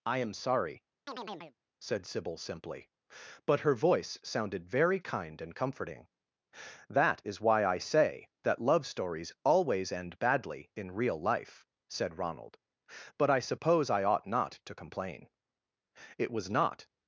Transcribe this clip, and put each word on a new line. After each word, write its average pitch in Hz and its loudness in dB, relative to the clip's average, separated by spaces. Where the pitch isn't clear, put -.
"I 120 0
am 113 -2
sorry," 104 0
said 101 -4
Sybil 87 -6
simply. 82 -10
But 147 4
her 147 4
voice 127 2
sounded 98 -4
very 170 2
kind 85 -6
and 82 -10
comforting. 85 -6
"That 135 2
is 104 -6
why 110 6
I 92 2
say 120 2
that - 2
love 143 4
stories 85 -6
always 131 2
end 90 -8
badly 101 0
in 92 -8
real 101 0
life," 104 -2
said 82 -6
Ronald. 76 -6
"But 139 4
I 135 6
suppose 151 2
I 101 2
ought 98 2
not 101 -2
to 104 -12
complain." 90 -10
It 120 -2
was 98 -4
not 135 0